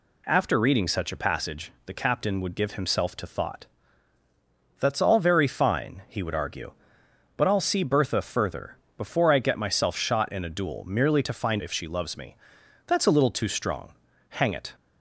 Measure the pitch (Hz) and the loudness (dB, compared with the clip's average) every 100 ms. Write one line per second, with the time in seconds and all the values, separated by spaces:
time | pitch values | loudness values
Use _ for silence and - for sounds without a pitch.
0 | _ _ - 170 - 127 120 131 87 - | _ _ 2 2 4 2 4 4 2 -2
1 | 85 76 101 80 - 76 - - - - | -4 -2 0 0 -4 -8 -12 -16 -14 -4
2 | 127 120 107 98 92 92 104 - 90 - | -2 0 -2 -2 -2 -2 -4 -2 -2 0
3 | 90 - 82 - 82 - - _ _ _ | -2 -6 -8 -4 -4 -6 -18 _ _ _
4 | _ _ _ _ _ _ _ _ 143 - | _ _ _ _ _ _ _ _ -2 2
5 | 175 214 170 170 143 - 131 80 53 87 | 4 6 6 4 2 2 2 2 -4 -14
6 | - 107 85 80 73 65 58 _ _ _ | -10 -6 -2 -2 -4 -6 -12 _ _ _
7 | _ _ _ - 269 302 - 196 151 139 | _ _ _ 0 2 2 2 0 2 2
8 | 135 107 - 123 101 80 - - _ - | 2 0 0 0 0 -2 -12 -20 _ -12
9 | 110 170 170 139 123 - 104 - 95 - | -4 2 4 4 2 -2 -2 0 0 -2
10 | - 113 - 98 87 82 92 57 64 104 | -2 0 -2 -4 -6 -4 -6 -6 -4 0
11 | 143 151 135 117 117 110 87 - 80 87 | 2 2 0 -4 -2 -2 -2 -6 -4 -4
12 | 82 - - - - - - _ - 349 | -4 -8 -14 -16 -20 -20 -20 _ -2 2
13 | - 147 127 - 104 - 92 67 50 - | 4 6 4 2 -4 -2 -4 -6 -10 -20
14 | _ _ _ - 123 82 - - _ _ | _ _ _ -2 0 0 -10 -18 _ _